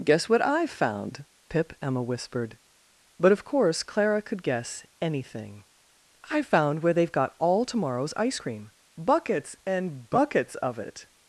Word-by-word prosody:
"Guess 155 +7 +4
what 230 +1 +6
I've 315 +1 +2
found!" 110 +6 -3 0.2
Pip 160 0 -1
Emma 130 -3 -2
whispered. 120 -2 -5 0.6
But 185 +3 +8
of 205 - +3
course 250 - +2
Clara 210 0 +1
could 215 -2 -7
guess 120 -7 -4 0.2
anything. 115 -10 -6 0.6
"I've 300 -2 0
found 155 -4 +3
where 170 0 +5
they've 170 -1 +2
got 135 -4 0
all 180 +8 +3
tomorrow's 150 - -2
ice 235 +5 0
cream. 105 -2 -8 0.2
Buckets 285 - 0
and 180 -10 -4
buckets 285 +4 +2
of - - -4
it." - - -11
165 Hz, 150 wpm, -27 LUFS, 125-210 Hz, 0.6 s, But